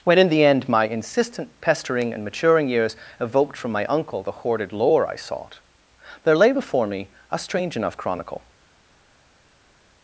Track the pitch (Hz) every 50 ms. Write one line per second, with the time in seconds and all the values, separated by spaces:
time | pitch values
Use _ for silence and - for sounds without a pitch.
0 | _ 180 170 180 190 180 156 156 147 143 139 131 113 - 117 110 110 107 117 113
1 | 107 - - 240 233 240 - - 147 - _ _ - 170 151 - - - 131 123
2 | 120 117 113 104 104 104 - - - 165 165 160 147 131 123 117 113 107 - -
3 | - - - - 123 117 120 139 147 143 - - - 120 107 101 104 - 135 156
4 | 156 - - 98 95 101 - - - 123 113 110 107 90 107 101 117 147 160 143
5 | 101 - - - - - - - - - - - _ _ _ _ _ _ _ _
6 | - - - - _ 160 156 165 202 247 269 277 - - - 131 113 101 98 95
7 | 98 - _ - _ _ - 165 - - - 185 180 170 - 117 104 87 - -
8 | - 104 92 80 82 - - - _ _ _ _ _ _ _ _ _ _ _ _
9 | _ _ _ _ _ _ _ _ _ _ _ _ _ _ _ _ _ _ _ _